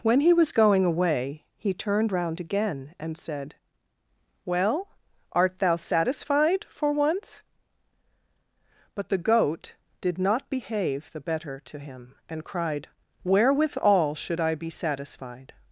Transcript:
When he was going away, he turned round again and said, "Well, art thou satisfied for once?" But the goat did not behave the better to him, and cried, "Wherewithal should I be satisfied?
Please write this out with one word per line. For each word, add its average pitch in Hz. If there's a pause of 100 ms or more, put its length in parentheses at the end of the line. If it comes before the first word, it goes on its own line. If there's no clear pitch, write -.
When 240
he 339
was 330
going 208
away, 160 (120)
he 196
turned 208
round 175
again 165
and 160
said, 147 (880)
"Well, 202 (380)
art 180
thou 175
satisfied 285
for 294
once?" 294 (1500)
But 196
the 190
goat 175 (260)
did 175
not 196
behave 196
the 156
better 156
to 147
him, 127 (160)
and 156
cried, 160 (360)
"Wherewithal 202
should 165
I 160
be 165
satisfied? 135 (180)